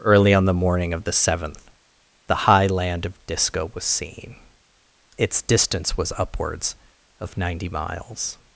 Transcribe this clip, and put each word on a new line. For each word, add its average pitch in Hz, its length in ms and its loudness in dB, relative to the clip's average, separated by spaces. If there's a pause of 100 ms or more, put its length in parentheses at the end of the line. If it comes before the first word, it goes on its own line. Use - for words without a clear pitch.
Early 101 300 6
on 95 120 4
the 95 80 4
morning 90 400 0
of 82 100 -6
the 85 80 -4
seventh 82 500 -2 (640)
the - 240 2
high 98 160 8
land 90 400 -2
of - 220 -10
Disco 82 480 -4
was - 80 -10
seen; - 540 -6 (800)
its - 280 -2
distance - 520 0
was - 220 -4
upwards - 580 -6 (440)
of - 180 -10
ninety 87 320 -4
miles. 87 720 -8 (160)